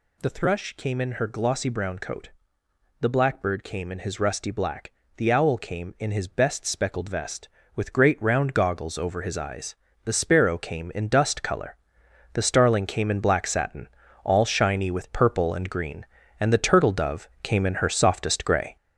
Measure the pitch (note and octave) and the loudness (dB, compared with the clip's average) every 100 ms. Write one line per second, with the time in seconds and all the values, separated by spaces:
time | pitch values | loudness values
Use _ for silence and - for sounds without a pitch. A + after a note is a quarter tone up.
0 | _ _ C3+ - - G3+ - - C3+ B2+ | _ _ -8 -2 -2 -2 -6 -8 -6 -4
1 | B2+ A#2+ A2 A2+ A#2 B2+ C3 A2+ F#2+ F2+ | -4 -4 -6 -2 -2 0 -4 -4 -6 -6
2 | - - - _ _ _ _ _ _ _ | -8 -10 -12 _ _ _ _ _ _ _
3 | B2 B2+ C3 - G2 G2 - G2+ F2 F#2 | 0 2 0 0 -4 -4 -6 -8 -8 -8
4 | G#2 F#2 G2+ - G#2 G#2 F2+ C#2+ - _ | -8 -2 -2 0 -6 -4 -4 -4 -16 _
5 | _ - A2+ B2 D#3 A#2+ - F2 F2+ - | _ -4 0 2 2 0 -6 -10 -10 -8
6 | G#2+ G#2 F#2 - C3+ - - - F#2+ F#2 | -4 -4 -4 0 0 0 -8 -4 -4 -4
7 | F#2 F2+ D2+ - - _ _ - G2+ - | -6 -6 -8 -14 -18 _ _ -6 -2 4
8 | C#3 D3 A2 B2+ C#3 A#2+ F#2 F2 D#2+ - | 4 4 0 0 0 2 0 -2 -6 -4
9 | F2 F2 F2+ D#2+ C#2+ A#1+ - - _ _ | -4 -4 -6 -6 -8 -10 -14 -16 _ _
10 | - - - E3 G#2 F2 - E2 E2 G2+ | -4 -4 4 6 6 2 -6 -8 -8 -6
11 | G#2+ C3+ D3 - - A1 - - _ _ | 2 2 2 -2 -4 -6 -8 -14 _ _
12 | _ _ _ - - C3 B2 A2 F#2+ - | _ _ _ -2 2 4 6 4 0 -2
13 | G#2+ G2+ G2+ F#2 - - B1+ D2 - _ | 0 2 2 2 0 -4 -4 -8 -16 _
14 | _ - - F#2+ A#2 - G2+ G2 F#2+ F2+ | _ -8 2 4 4 2 2 2 -2 -4
15 | - - A#2+ - E2+ F2 F#2 F2 D#2 D#2 | -6 2 2 4 0 -2 -4 -4 -6 -10
16 | - _ _ _ G#2+ A2+ - F#3 C#3+ F#2+ | -16 _ _ _ 2 2 6 6 6 2
17 | D2 D#2+ - _ - G#2 F#2+ F#2 F2 - | -2 -4 -10 _ -2 0 0 0 -2 4
18 | F#2 - D#2+ - - D#2 - _ _ | 2 2 -4 -2 0 0 0 _ _